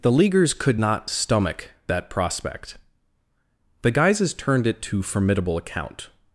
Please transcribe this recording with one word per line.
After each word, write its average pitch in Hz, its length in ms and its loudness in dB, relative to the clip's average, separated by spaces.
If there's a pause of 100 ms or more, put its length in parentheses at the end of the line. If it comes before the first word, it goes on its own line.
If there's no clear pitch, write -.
The 123 100 2
Leaguers 185 440 4
could 117 260 0
not 110 320 -2
stomach - 600 -2 (160)
that 87 240 -4
prospect. - 640 -6 (1040)
The 120 100 2
Guises 180 440 2
turned 127 320 0
it 113 160 -2
to 98 200 -4
formidable 98 540 0
account. - 540 -10 (240)